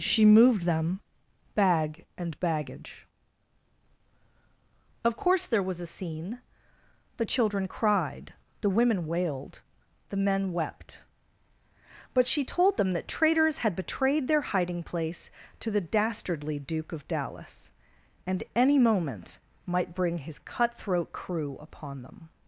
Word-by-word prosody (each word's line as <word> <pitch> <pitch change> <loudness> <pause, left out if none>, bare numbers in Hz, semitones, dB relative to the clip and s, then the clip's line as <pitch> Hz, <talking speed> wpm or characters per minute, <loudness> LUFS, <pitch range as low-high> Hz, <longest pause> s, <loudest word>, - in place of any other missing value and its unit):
She 220 -2 +5
moved 215 -1 +8
them, 170 +2 0 0.5
bag 170 -5 +2
and 170 -4 -5
baggage. 155 -7 -4 2.0
Of 235 -1 +3
course, 360 +6 +2
there 225 -4 +2
was 185 -2 -4
a 175 -2 -7
scene; 180 +7 -6 0.8
the 230 - 0
children 205 -5 +1
cried, 200 -6 -1 0.3
the 205 - +2
women 215 -3 +2
wailed, 165 -4 -3 0.5
the 200 - -4
men 195 -1 +1
wept. 170 -2 -5 1.1
But 250 -1 +5
she 285 +3 +3
told 365 +8 +2
them 190 -2 +2
that 170 - -4
traitors 315 -1 +3
had 220 -6 0
betrayed 265 - 0
their 305 -1 +4
hiding 180 -7 -1
place 165 0 -5 0.3
to 225 - -3
the 210 -1 +1
dastardly 175 -6 -1
Duke 155 +2 -5
of 155 -4 -8
Dallas, - - -6 0.5
and 185 0 -2
any 270 +4 +5
moment 170 - +1 0.3
might 180 0 -1
bring 175 -1 0
his 155 0 -9
cutthroat 215 -7 -2
crew 155 -6 -5
upon 140 -3 -11
them. 165 +5 -17
185 Hz, 130 wpm, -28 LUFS, 165-225 Hz, 2.0 s, moved